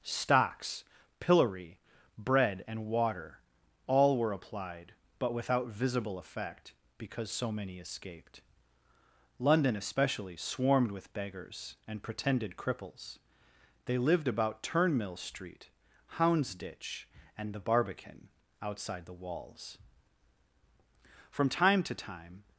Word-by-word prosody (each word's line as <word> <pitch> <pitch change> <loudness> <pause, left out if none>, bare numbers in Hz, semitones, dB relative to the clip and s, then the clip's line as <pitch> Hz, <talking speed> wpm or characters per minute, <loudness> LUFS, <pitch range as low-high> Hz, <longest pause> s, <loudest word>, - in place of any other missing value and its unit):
Stocks, - - +3 0.4
pillory, 95 - +4 0.4
bread 120 -4 +3
and 110 0 -6
water, 110 -5 -1 0.5
all 135 +1 +6
were 115 -3 +1
applied, 90 -3 -9 0.3
but 125 -2 0
without 125 +1 0
visible 115 -3 -2
effect, 80 -3 -9 0.2
because 115 -3 -7
so 120 -3 -2
many 100 -4 -6
escaped. 90 -1 -11 1.0
London 140 -2 +5
especially 105 -3 -1
swarmed 130 - +3
with 95 -2 -11
beggars 100 -3 -8
and 110 -1 -8
pretended 115 -3 -1
cripples. - - -6 0.7
They 125 0 0
lived 155 +4 +4
about 110 -3 0
Turnmill 130 - +1
Street, 90 - -10 0.5
Houndsditch 160 - 0 0.3
and 105 -1 -6
the 105 - -8
Barbican, 115 +4 -1 0.3
outside 100 -4 -6
the 90 - -13
walls. 90 -1 -10 1.5
From 140 -2 +2
time 190 +4 +6
to - - -5
time 90 0 -12
110 Hz, 105 wpm, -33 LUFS, 95-130 Hz, 1.5 s, all